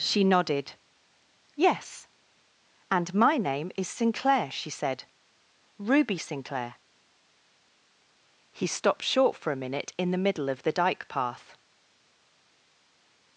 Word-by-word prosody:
She 205 - +4
nodded. 180 -7 +2 0.8
"Yes! 360 +5 +1 0.8
And 180 -2 0
my 230 +10 +6
name 160 - -2
is 190 -2 -4
Sinclair," 250 +4 +2
she - - -6
said, - - -4 0.7
"Ruby 225 -1 +3
Sinclair." 135 -6 -7 1.8
He - - -4
stopped - - 0
short 265 0 +4
for 150 - -3
a 135 -1 -7
minute 135 +2 -5
in 180 0 0
the 185 +1 0
middle 160 -9 0
of 130 +2 -5
the 160 - +2
dyke 180 +1 0
path. 120 -1 -5
180 Hz, 110 wpm, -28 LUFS, 140-210 Hz, 1.8 s, my